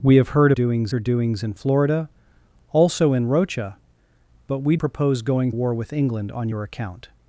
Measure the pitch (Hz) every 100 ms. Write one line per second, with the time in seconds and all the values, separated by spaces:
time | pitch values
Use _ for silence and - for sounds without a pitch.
0 | 135 135 123 151 143 131 120 117 110 123
1 | 110 120 117 101 113 101 135 135 143 156
2 | 156 _ _ _ _ _ _ 151 170 -
3 | 160 131 117 147 185 - 98 - _ _
4 | _ _ _ _ - 135 139 165 151 -
5 | 143 131 113 131 127 117 123 117 113 147
6 | 139 110 101 - 113 107 104 - 104 90
7 | - _